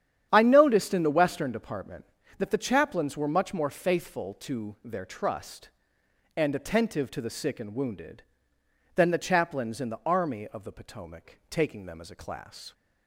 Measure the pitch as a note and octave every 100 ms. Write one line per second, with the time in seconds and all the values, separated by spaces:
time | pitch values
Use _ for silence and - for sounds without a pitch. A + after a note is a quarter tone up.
0 | _ _ _ G#3 A#3 C#4 D4+ G#3+ - F#3+
1 | D#3 D3 F3 - C#3 A2 - G#2 - E2+
2 | - _ _ - F#3+ G#3+ - C4 D4 F3+
3 | D3 D3 D3 E3 G3 F#3 C#3+ - F#3 F3
4 | - B2+ F#2+ G2+ - B2 G#2 G#2 A#2+ G#2
5 | F#2 - F#3+ E2 - - - _ _ _
6 | _ _ _ - D3 C3+ - A3 A#3 D#3+
7 | B2+ D#3 A2+ - D3 A#2+ G#2 A2 C3+ F#2
8 | D#2+ G2 _ _ _ _ _ _ _ -
9 | F3 E3+ - F3+ E3+ C#3 A2+ A2 A#2+ A2
10 | D#3+ F#3 E3+ A2 G#2 A2 G2+ - - A2+
11 | E2+ E2 _ - _ - D3+ A2 F2+ E2
12 | E2+ - - C#2+ - - - _ _ _